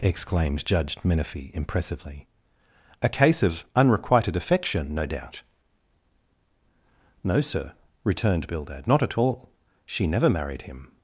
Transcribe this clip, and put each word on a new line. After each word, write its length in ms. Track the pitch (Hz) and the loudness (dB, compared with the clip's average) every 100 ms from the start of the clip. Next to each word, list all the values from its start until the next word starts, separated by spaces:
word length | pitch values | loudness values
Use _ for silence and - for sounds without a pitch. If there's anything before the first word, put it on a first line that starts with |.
exclaimed 640 | 98 - - 87 80 73 | 0 0 -2 0 2 0
Judge 320 | - 90 73 - | 0 0 0 -2
Menefee, 480 | 87 82 - 76 67 | 0 2 0 -8 -10
impressively; 720 | 85 71 92 - - - 71 - _ _ _ _ _ _ _ | -6 -4 -4 -4 -8 -10 -14 -18 _ _ _ _ _ _ _
"a 80 | 117 | -4
case 340 | - 143 160 | 4 4 4
of 220 | 92 82 - 131 | 0 0 -2 4
unrequited 600 | 131 107 - 123 104 87 | 6 4 4 2 4 -2
affection, 580 | - 185 - 95 71 | 0 0 2 -4 -2
no 120 | 76 76 | -2 -2
doubt." 360 | 71 - - _ _ _ _ _ _ _ _ _ _ _ _ _ _ _ _ _ _ | -4 -8 -18 _ _ _ _ _ _ _ _ _ _ _ _ _ _ _ _ _ _
"No, 200 | 92 104 | 0 0
sir," 320 | 147 82 71 - _ _ | 0 -4 -6 -16 _ _
returned 440 | 107 90 110 87 76 | -2 0 2 0 -2
Bildad, 400 | 82 73 71 101 | -8 -8 -8 0
"not 140 | 143 | 2
at 160 | 135 - | 2 0
all. 320 | 127 117 - _ _ _ - | 0 -2 -12 _ _ _ -12
She 220 | - 85 | -4 0
never 220 | 92 156 | 2 2
married 320 | 87 71 67 | 0 -4 -8
him. 300 | - 65 67 _ | -12 -16 -18 _